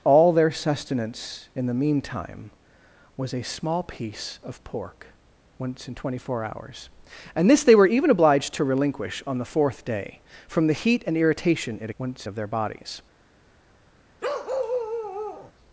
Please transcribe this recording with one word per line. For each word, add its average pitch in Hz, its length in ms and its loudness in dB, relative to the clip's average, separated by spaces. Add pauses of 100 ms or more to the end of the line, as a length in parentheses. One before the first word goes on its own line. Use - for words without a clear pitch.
All 160 300 8
their 160 180 4
sustenance - 1040 -6
in 127 120 -2
the 120 80 -2
meantime 123 760 -2 (680)
was 131 160 -6
a 123 100 -6
small 170 400 -4
piece - 580 -10
of - 220 -14
pork - 500 -12 (460)
once 127 280 -8
in 127 60 -10
twenty 127 240 -6
four 120 260 -4
hours, - 460 -12 (460)
and 175 120 4
this 285 140 6
they 233 140 10
were 202 100 8
even 247 240 2
obliged 156 460 4
to - 80 -2
relinquish 131 640 -2
on 135 100 -4
the 123 80 -4
fourth 143 400 0
day, 104 360 -6 (260)
from 160 180 0
the 156 80 2
heat 233 320 0
and 165 100 -2
irritation 160 680 0
it 110 180 -8
once 127 280 -8
of 101 80 -10
their 107 120 -6
bodies. - 540 -6 (2750)